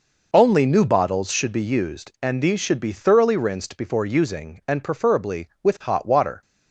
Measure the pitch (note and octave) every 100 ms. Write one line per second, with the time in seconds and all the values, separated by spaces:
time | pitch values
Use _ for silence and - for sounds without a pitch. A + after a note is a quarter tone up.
0 | _ _ _ E3+ A#3+ F3 C3 F3 D3+ G#2+
1 | F2+ F#2+ G2 - B2 A2+ G#2+ B2+ F2 D2
2 | - _ C3 B2+ D#3 G3+ - C#3 A2 G2+
3 | - A3 A#3 G#3 A2 F#2+ - - A2 A#2
4 | G#2 C3+ C#3+ F2 D#2+ D#2+ - C#3+ C#3 D#3
5 | A#3 F3 G#2 F2 E2+ _ G3 - - G2
6 | G#2 C#3 F#2+ - _ _ _